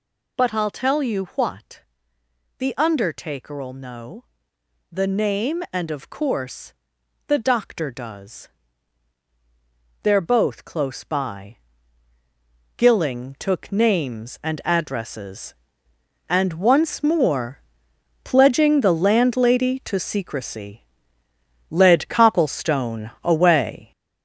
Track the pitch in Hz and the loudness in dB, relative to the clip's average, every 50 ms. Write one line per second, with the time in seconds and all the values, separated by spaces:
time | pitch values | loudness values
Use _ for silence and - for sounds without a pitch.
0 | _ _ _ _ _ _ _ - 254 240 220 220 214 208 - - - 262 285 302 | _ _ _ _ _ _ _ 0 0 0 0 -2 -2 -2 -4 -2 0 0 0 2
1 | 285 240 214 190 190 - _ - 247 175 98 101 _ _ - - _ _ _ _ | 0 -2 -2 -4 -4 -4 _ -2 -2 -2 -4 -10 _ _ -20 -20 _ _ _ _
2 | _ _ _ _ _ _ _ _ _ _ _ _ 254 269 - - 302 330 330 254 | _ _ _ _ _ _ _ _ _ _ _ _ -4 -4 0 0 0 0 2 0
3 | 214 170 147 - - 165 143 135 - - 147 143 135 127 127 135 131 127 123 117 | -2 -4 -4 -6 -8 -8 -8 -8 -10 -10 -10 -8 -8 -8 -10 -10 -12 -10 -10 -10
4 | 117 120 170 240 _ _ _ _ _ _ _ _ _ _ _ _ _ _ 165 180 | -12 -12 -14 -16 _ _ _ _ _ _ _ _ _ _ _ _ _ _ -4 -2
5 | 196 196 190 202 214 208 196 202 214 277 330 349 339 - - 185 175 156 156 139 | -2 0 0 0 0 0 0 0 -2 -2 -4 -4 -6 -6 -6 -6 -4 -4 -6 -8
6 | - _ - - 302 285 202 139 127 131 - - - - _ _ _ _ _ _ | -8 _ -6 -4 -2 -2 0 -2 -4 -8 -12 -16 -18 -20 _ _ _ _ _ _
7 | _ _ _ _ _ - 294 277 220 262 247 220 - _ - - 160 139 120 - | _ _ _ _ _ -2 -2 0 2 0 0 0 -2 _ -8 -8 -8 -8 -6 -10
8 | 123 113 104 101 98 107 - - - _ _ _ _ _ _ _ _ _ _ _ | -12 -10 -12 -14 -14 -16 -18 -20 -20 _ _ _ _ _ _ _ _ _ _ _
9 | _ _ _ _ _ _ _ _ _ _ _ _ _ _ _ _ _ _ _ _ | _ _ _ _ _ _ _ _ _ _ _ _ _ _ _ _ _ _ _ _
10 | - 208 208 196 170 165 247 233 190 139 117 - _ - - 165 143 135 123 - | 0 2 2 2 2 2 2 2 2 0 -2 -8 _ -8 -2 -2 -2 -2 -4 -10
11 | - _ 156 143 135 120 101 98 98 98 - _ _ _ _ _ _ _ _ _ | -8 _ -2 -2 -2 -4 -6 -10 -12 -16 -20 _ _ _ _ _ _ _ _ _
12 | _ _ _ _ _ _ _ _ _ _ _ _ _ _ _ - 233 240 233 202 | _ _ _ _ _ _ _ _ _ _ _ _ _ _ _ 4 4 4 4 4
13 | 165 139 123 120 123 131 139 _ - 202 190 - - - 196 202 233 233 202 175 | 0 -2 -4 -6 -10 -12 -12 _ -2 -2 -2 -2 -4 -6 -2 2 2 2 2 0
14 | 147 127 117 110 113 120 - - - 160 156 147 - 156 175 170 160 - 139 120 | -2 -4 -6 -8 -10 -12 -14 -8 -6 -6 -6 -4 -2 0 0 0 0 -2 -6 -6
15 | 110 - - 113 101 98 98 - - - _ _ _ _ _ _ _ _ _ _ | -6 -6 -10 -10 -10 -10 -12 -14 -16 -18 _ _ _ _ _ _ _ _ _ _
16 | _ _ _ _ _ _ 170 185 190 185 160 160 185 233 262 294 320 - - - | _ _ _ _ _ _ 0 0 0 0 -2 0 2 4 4 4 2 0 -4 -2
17 | - 294 339 330 269 175 143 131 120 120 139 _ _ _ _ _ _ _ _ _ | 0 0 2 2 2 2 2 0 -2 -6 -10 _ _ _ _ _ _ _ _ _
18 | _ _ _ _ _ - - 254 269 277 247 - 302 302 302 294 220 196 170 160 | _ _ _ _ _ 2 6 6 6 6 6 4 4 4 4 4 4 2 2 4
19 | 170 196 214 233 247 254 233 254 247 240 247 240 254 254 262 269 _ - - 190 | 2 2 4 4 2 2 2 2 2 2 2 2 2 -2 -2 -4 _ -6 -6 -4
20 | - - - 202 185 - - 135 - - - 110 101 101 104 - _ _ _ _ | -4 -4 -4 -6 -4 -4 -8 -8 -8 -8 -10 -10 -10 -10 -14 -16 _ _ _ _
21 | _ _ _ _ _ _ _ _ _ _ _ _ _ _ 156 170 190 185 175 156 | _ _ _ _ _ _ _ _ _ _ _ _ _ _ 2 4 6 6 6 4
22 | - _ - - 226 226 - 185 156 147 - - - - 147 135 127 117 113 110 | 2 _ 4 4 4 6 6 2 0 0 -2 -6 -2 -2 0 0 0 -4 -4 -6
23 | 107 110 - _ - - 165 156 175 175 165 147 113 98 101 - - _ _ _ | -8 -10 -12 _ 0 0 2 4 6 4 6 4 2 -2 -6 -12 -18 _ _ _
24 | _ _ _ _ | _ _ _ _